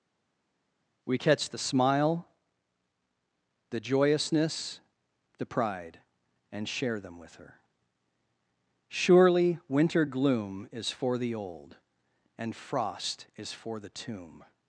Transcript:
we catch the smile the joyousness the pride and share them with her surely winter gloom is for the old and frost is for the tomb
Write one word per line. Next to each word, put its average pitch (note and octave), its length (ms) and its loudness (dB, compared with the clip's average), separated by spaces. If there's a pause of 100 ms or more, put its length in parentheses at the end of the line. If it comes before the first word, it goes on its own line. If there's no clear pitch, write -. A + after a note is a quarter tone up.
(1040)
we B2+ 140 -2
catch - 300 4
the A2+ 100 -10
smile C#3+ 680 2 (1400)
the A#2 100 -6
joyousness C#3+ 960 0 (580)
the B2+ 80 -6
pride F#2+ 560 -4 (540)
and G#2 140 -6
share A2+ 320 -4
them F2+ 180 -14
with D#2+ 180 -20
her - 260 -20 (1300)
surely F3+ 680 6 (100)
winter D#3+ 340 2
gloom B2 680 -2
is A2+ 180 -8
for B2+ 260 -4
the A#2+ 180 -4
old E2+ 420 -12 (600)
and A2+ 200 -6
frost - 800 -6
is G#2 160 -12
for A2+ 260 -10
the G2+ 120 -14
tomb E2 540 -14 (240)